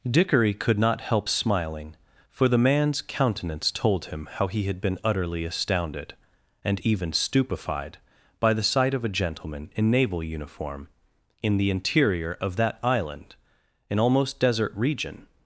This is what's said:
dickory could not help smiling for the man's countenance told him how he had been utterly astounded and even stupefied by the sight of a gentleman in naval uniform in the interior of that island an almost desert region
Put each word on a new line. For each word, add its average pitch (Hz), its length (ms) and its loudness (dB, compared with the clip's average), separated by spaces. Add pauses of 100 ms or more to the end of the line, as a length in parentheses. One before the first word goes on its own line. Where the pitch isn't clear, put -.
dickory 120 440 4
could 104 260 0
not 113 220 2
help - 280 0
smiling 80 680 -2 (340)
for - 180 0
the 120 100 4
man's 143 440 2
countenance 90 720 -2
told 101 340 0
him 78 280 -8
how 98 140 0
he 101 160 -2
had 95 160 -4
been 95 240 -2
utterly 87 400 -2
astounded 80 680 -4 (500)
and 101 180 0
even 90 320 0
stupefied 78 840 -2 (420)
by 113 140 4
the 107 100 0
sight 131 300 2
of 123 100 -2
a 113 60 -2
gentleman 80 680 -4
in 110 140 4
naval 110 340 2
uniform 73 680 -8 (520)
in 104 160 2
the 98 140 2
interior 95 640 0
of 92 240 -4
that 113 260 -2
island 87 520 -4 (540)
an 101 100 0
almost 131 400 2
desert 113 360 2
region 120 520 -4 (180)